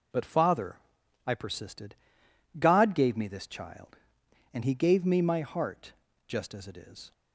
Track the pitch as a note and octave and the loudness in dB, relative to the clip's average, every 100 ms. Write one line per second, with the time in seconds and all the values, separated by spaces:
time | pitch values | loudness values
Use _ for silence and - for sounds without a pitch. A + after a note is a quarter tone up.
0 | _ - - D#3+ E3+ D#3 F2+ - _ _ | _ -4 0 2 4 2 -4 -12 _ _
1 | _ _ - B2 G#2 - G#2+ - G#2 - | _ _ -6 -6 -6 -10 -12 -14 -18 -18
2 | _ _ _ _ _ D3 D#3+ F#3 A3 E3 | _ _ _ _ _ 2 6 6 6 4
3 | C3 A2 G#2 F#2+ - - F2 - - - | 2 2 -6 -8 -12 -14 -14 -16 -20 -20
4 | _ _ _ _ _ B2+ B2 C3 E3+ F#3+ | _ _ _ _ _ -4 -2 0 4 4
5 | F3+ F3+ E3+ E3+ D3 F3 A#2+ F2+ - _ | 4 2 2 -2 -4 -6 -6 -8 -20 _
6 | _ _ _ A#2 - G#2 G2 F2 F2 - | _ _ _ -6 -6 -14 -14 -16 -18 -20
7 | - _ _ | -20 _ _